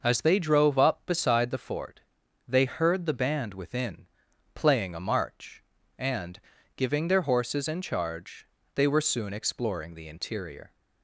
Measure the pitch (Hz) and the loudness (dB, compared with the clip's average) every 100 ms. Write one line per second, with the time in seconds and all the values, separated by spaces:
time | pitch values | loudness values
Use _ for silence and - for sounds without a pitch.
0 | 120 123 156 196 156 151 151 135 147 - | 0 2 2 2 4 4 6 6 4 4
1 | - 170 139 117 120 131 - 90 69 - | -4 -2 2 2 2 -4 -6 -6 -6 -14
2 | _ _ _ _ - 127 131 - 165 185 | _ _ _ _ 0 2 2 2 0 2
3 | 160 123 127 151 113 95 87 123 120 82 | -2 -2 -2 -2 -4 -8 -6 -6 -6 -8
4 | 85 _ _ _ _ - 151 131 95 85 | -18 _ _ _ _ 2 4 4 0 -4
5 | 95 123 65 _ - - _ _ _ - | -2 0 -2 _ -20 -20 _ _ _ -8
6 | 131 117 87 90 _ _ _ - 127 147 | -4 -4 -6 -12 _ _ _ -4 -2 0
7 | 165 190 139 123 120 143 139 165 - 98 | 2 0 2 0 0 -4 -4 -6 -4 -2
8 | 85 82 - - _ _ _ - 143 151 | -2 -6 -12 -20 _ _ _ 0 4 4
9 | - 123 104 104 - - 117 90 82 82 | 2 -2 -4 -4 -6 -2 -2 -2 -6 -10
10 | 78 78 - 110 87 71 - _ _ _ | -12 -10 -6 -6 -6 -10 -16 _ _ _